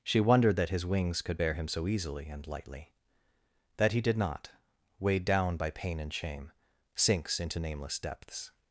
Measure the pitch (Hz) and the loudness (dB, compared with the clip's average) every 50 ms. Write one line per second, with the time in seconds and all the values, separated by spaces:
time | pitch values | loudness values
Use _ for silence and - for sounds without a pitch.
0 | _ - - 117 104 110 123 123 117 110 95 95 87 - 95 87 87 87 98 98 | _ 2 4 4 6 8 6 8 8 6 4 4 0 0 0 -2 0 0 2 2
1 | 90 87 85 - - - 85 - 85 80 78 80 80 78 - 82 82 95 107 104 | 2 0 0 -2 -2 -4 -2 0 0 0 0 -2 -4 -4 -4 -2 -2 0 -2 -2
2 | 87 78 71 73 71 78 73 73 69 73 73 71 - 62 69 69 78 _ _ _ | -2 -4 -6 -8 -8 -8 -10 -10 -8 -8 -10 -10 -10 -12 -14 -14 -14 _ _ _
3 | _ _ _ _ _ _ _ _ _ _ _ _ _ _ _ - 107 110 101 120 | _ _ _ _ _ _ _ _ _ _ _ _ _ _ _ 2 2 4 4 2
4 | 113 117 113 110 101 82 73 - - - - _ _ _ _ _ _ _ _ _ | 2 2 2 2 0 0 -2 -6 -12 -18 -20 _ _ _ _ _ _ _ _ _
5 | 95 101 98 95 90 95 98 95 92 90 87 80 82 78 - - - 92 82 78 | 2 2 2 2 4 4 4 4 4 2 0 -2 -4 -4 -4 -4 -6 -4 -4 -4
6 | 78 78 - - - 80 71 71 69 76 _ _ _ _ _ _ _ _ _ - | -6 -6 -6 -6 -6 -6 -8 -8 -12 -16 _ _ _ _ _ _ _ _ _ 0
7 | - - 104 85 76 - - - 87 82 - 85 82 80 76 73 71 73 - - | 2 2 2 0 0 -4 -4 -4 -4 -4 -4 -4 -4 -4 -6 -6 -8 -8 -8 -8
8 | - 80 - _ - - - - - - _ _ _ _ | -8 -8 -10 _ -16 -14 -14 -14 -14 -14 _ _ _ _